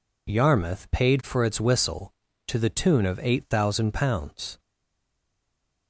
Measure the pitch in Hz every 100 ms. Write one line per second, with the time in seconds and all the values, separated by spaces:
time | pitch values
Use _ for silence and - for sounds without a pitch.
0 | _ _ - 104 143 127 85 92 - -
1 | 127 135 - 127 113 - 113 123 - 82
2 | 98 _ _ _ - 117 113 - 185 139
3 | 95 90 120 120 - 110 104 104 110 -
4 | 139 101 76 - - - _ _ _ _
5 | _ _ _ _ _ _ _ _